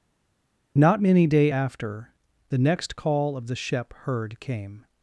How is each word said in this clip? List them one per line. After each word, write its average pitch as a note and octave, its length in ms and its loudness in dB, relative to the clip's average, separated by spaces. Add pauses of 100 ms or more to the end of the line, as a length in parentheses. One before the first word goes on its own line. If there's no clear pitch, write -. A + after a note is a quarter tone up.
(760)
Not F3+ 260 4
many F#3 240 6
day D3 280 2
after, A#2+ 580 -6 (400)
the C3+ 80 -2
next D3 380 0
call D3 420 -2
of A#2+ 80 -12
the B2 80 -6
Shep - 400 -6
herd A2+ 460 -6
came. G#2 460 -10 (160)